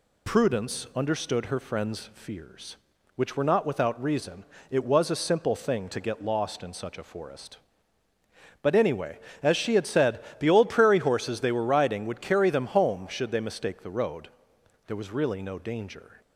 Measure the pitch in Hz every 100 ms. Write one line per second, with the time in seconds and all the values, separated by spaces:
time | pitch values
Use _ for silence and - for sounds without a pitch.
0 | _ _ - 220 220 110 120 - - 127
1 | 139 156 - 120 113 131 - 110 107 110
2 | - - - 95 69 64 - - _ _
3 | _ - 127 - 139 185 147 139 120 120
4 | 135 143 - 90 - - - 131 117 143
5 | 165 160 - 165 - 110 - 117 92 110
6 | 104 107 104 110 101 - 87 87 92 -
7 | 80 90 73 69 - - _ _ _ _
8 | _ _ _ _ - _ 143 185 220 110
9 | 78 - - - 143 165 - 220 - 170
10 | 127 110 - - 151 190 240 - 220 196
11 | 135 120 - 110 123 120 117 143 139 104
12 | 110 120 - 196 190 147 123 196 160 92
13 | 95 - 117 113 110 - 107 92 117 110
14 | 101 80 78 _ _ _ _ _ - 104
15 | 98 117 147 98 95 95 110 113 98 -
16 | - - _